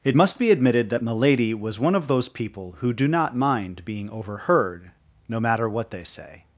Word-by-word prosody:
It 135 0 +3
must 185 - +5
be 240 -3 +3
admitted 120 - +4
that 120 0 -1
Milady 115 0 +2
was 110 0 -7
one 170 +8 +3
of 170 -7 -1
those 125 -2 +1
people 100 -7 -10
who 125 -1 0
do 135 +4 +1
not 160 -5 +1
mind 110 -9 -1
being 105 -1 -8
overheard, 105 - -1 0.4
no 115 -1 -4
matter 115 0 +1
what 115 +1 -5
they 90 -5 -11
say. - - -13
115 Hz, 200 wpm, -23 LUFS, 105-135 Hz, 0.4 s, must